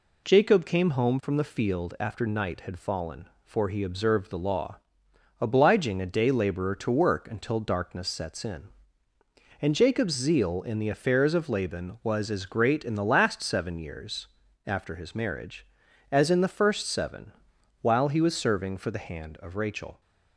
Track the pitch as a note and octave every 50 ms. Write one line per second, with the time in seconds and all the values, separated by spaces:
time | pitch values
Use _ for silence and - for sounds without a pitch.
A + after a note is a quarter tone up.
0 | _ _ _ _ _ - F#3 G3 G#3+ - A3 F#3 D#3+ - - E3+ F3+ F3+ C3+ B2+
1 | A#2+ A#2+ B2+ C3 - - C#3+ D3 C#3 - - - A2+ G2 F#2 F2 F2 - - -
2 | - A2 - - A#2+ G#2+ G#2+ G#2+ G2+ F2+ E2 - - - F2+ F2 - - G2+ F#2
3 | E2+ E2 C#2 C#2 - - _ _ _ _ - A#2 G#2 F#2+ G#2 G#2 G2 F#2 F2+ F#2
4 | G#2+ A2 A2 G#2+ F#2 - - E2+ F2 G2 G2 E2+ - - - - _ _ _ _
5 | _ _ _ _ _ _ _ _ A#2+ A2 A#2 C3 C#3+ E3+ A3 A3 D#3+ A#2 F#2+ F#2
6 | F#2+ F#2 - A2 A2+ C3+ C3+ A#2+ G#2 G2+ F2 F2+ F#2 F#2+ G2 - - B2 A#2+ C#3
7 | F3+ D#3 F2 D2+ - - A2+ G2 - - A2+ A2+ G#2+ - F#2+ F2+ F2 _ - F2+
8 | F2+ - - - E2+ E2 - - - A2+ F2+ D2+ E2+ G#2 - - - _ _ _
9 | _ _ _ _ _ _ _ _ _ _ - _ - D3 D3+ - A3+ C4+ C4 -
10 | B3+ F3+ D3 B2+ B2 D3 F3 C#3 G2+ E2 F2 F#2 - A#2+ A2 G#2+ G#2+ G#2+ G2 -
11 | - C3+ B2+ C3 C#3 D3+ D#3+ F3 D#3 - A2 G2 F#2+ E2+ F2 F2 F2+ F2+ A2 -
12 | _ A2+ G#2+ G#2+ G#2 G2+ G#2+ F#2+ F#2+ - - A2+ A2+ B2+ D3+ D3 - A#2+ A2 G#2
13 | G2+ G#2 C3 E3+ G#3+ A3 - - - - - G2 D#2+ F2+ E2+ E2 D#2+ D2 D2 -
14 | - A2 - - - _ _ _ _ _ _ _ _ A#2 G2+ F#2 - - E2 E2+
15 | E2 - - A2 A#2 G#2 D2+ A#1 A#1 - - - - _ _ _ _ _ _ _
16 | _ _ C#3 C#3 D3+ D3+ F3+ F3+ F#3 F3 - - G#3 G#3 G#3 - - - - -
17 | D#2+ D2 - G1+ - G#2+ - _ _ _ _ _ _ _ _ _ - A#2 A2+ A#2+
18 | C#3 D3 C#3+ D#3+ D#3+ E3+ E3 - - A#2+ G#2+ F2+ F#2+ F#2+ F#2+ F2+ - A#2 G2 G#2
19 | - - F2+ D#2+ D#2 D2+ D#2 - - F2+ F2+ G#2 G#2+ G#2+ G2+ - - - - _
20 | _ _ _ _ _ _ _